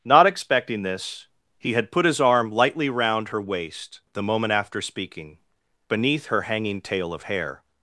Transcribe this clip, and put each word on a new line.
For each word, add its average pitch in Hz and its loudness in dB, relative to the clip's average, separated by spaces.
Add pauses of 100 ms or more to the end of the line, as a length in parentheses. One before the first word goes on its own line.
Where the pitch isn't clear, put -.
Not 147 8
expecting 123 0
this, - -8 (300)
he 123 -4
had 113 0
put 170 0
his 147 2
arm 123 4
lightly 139 2
round 113 -2
her 107 -4
waist 90 -8 (140)
the 101 -6
moment 110 0
after 104 -2
speaking, 85 -12 (500)
beneath 135 0
her 104 -2
hanging 107 -4
tail 90 -4
of 80 -12
hair. 85 -6 (200)